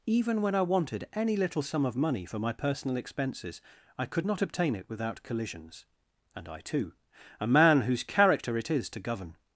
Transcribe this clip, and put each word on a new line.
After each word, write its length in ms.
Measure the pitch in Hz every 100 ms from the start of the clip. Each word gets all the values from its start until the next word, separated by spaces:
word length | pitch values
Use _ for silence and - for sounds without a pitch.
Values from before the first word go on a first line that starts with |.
Even 360 | - 233 233 220
when 140 | 208
I 60 | 196
wanted 460 | 180 185 151 107 -
any 240 | 214 226 208
little 240 | 185 160
sum 240 | 139 151
of 100 | 139
money 300 | 117 160 117
for 160 | 87 107
my 140 | 113
personal 440 | - 143 139 135 127
expenses, 640 | - - 135 - 90 - - - _ -
I 80 |
could 220 | 127 165
not 180 | 185 196
obtain 320 | 190 - 170
it 140 | 101 -
without 340 | 104 113 98
collisions 640 | - 117 113 85 80 - - _ _ _ _ -
and 120 | 85
I, 120 | 80
too, 320 | - 151 87 _ _ - - -
a 60 | 110
man 340 | 139 165 147
whose 220 | 113 123
character 560 | - - 202 143 - 117
it 100 | -
is 220 | 151 98
to 80 | 107
govern! 380 | 107 113 87 85 _